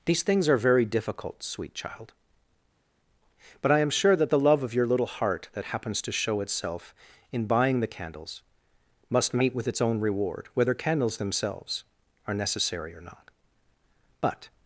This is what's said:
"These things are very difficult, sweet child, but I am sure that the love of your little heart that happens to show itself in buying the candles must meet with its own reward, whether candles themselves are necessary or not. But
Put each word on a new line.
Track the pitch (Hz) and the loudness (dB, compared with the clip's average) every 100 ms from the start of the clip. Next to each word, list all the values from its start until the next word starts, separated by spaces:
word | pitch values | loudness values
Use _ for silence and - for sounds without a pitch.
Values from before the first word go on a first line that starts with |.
"These | - 170 | 0 0
things | - 196 156 | 2 2 4
are | 127 | 4
very | 123 127 | 6 4
difficult, | 110 113 107 - - - | 4 0 -2 -8 -10 -10
sweet | - - 82 | -12 -10 -10
child, | - - - 113 _ _ _ _ _ _ _ _ _ _ _ _ _ - - | -10 -12 -12 -18 _ _ _ _ _ _ _ _ _ _ _ _ _ -20 -4
but | 135 | 2
I | 151 | 4
am | 151 | 2
sure | - 202 180 | 2 4 4
that | 151 | 4
the | 147 | 4
love | 143 151 | 4 4
of | 127 | 2
your | 120 120 | 0 2
little | 123 117 | 2 0
heart | - 107 87 - | 0 -2 -2 -6
that | 104 - | -10 -6
happens | 110 113 101 | -6 -4 -6
to | - | -6
show | - - 104 | -4 -2 -2
itself | 101 - 90 87 - _ - - _ | -2 -4 -4 -8 -12 _ -20 -20 _
in | 123 110 | -6 2
buying | 117 131 127 | 2 4 2
the | 113 | -2
candles | - 82 78 80 - _ _ _ _ _ _ _ | -6 -12 -12 -14 -16 _ _ _ _ _ _ _
must | 123 - | 0 2
meet | 123 127 | 2 2
with | 123 113 | 2 -4
its | - | 0
own | 117 113 | 0 2
reward, | 107 98 95 - - | 0 0 -2 -4 -6
whether | - 123 | 0 2
candles | 123 156 160 117 - | 2 0 0 0 -2
themselves | 98 - 107 95 - - - _ _ _ - | -4 -2 -4 -6 -10 -10 -12 _ _ _ -6
are | |
necessary | 101 101 104 - 87 80 | -4 -2 -2 -4 -4 -8
or | 85 | -12
not. | 82 - - _ _ _ _ _ _ _ _ _ | -16 -18 -20 _ _ _ _ _ _ _ _ _
But | 135 - - _ | -4 -4 -20 _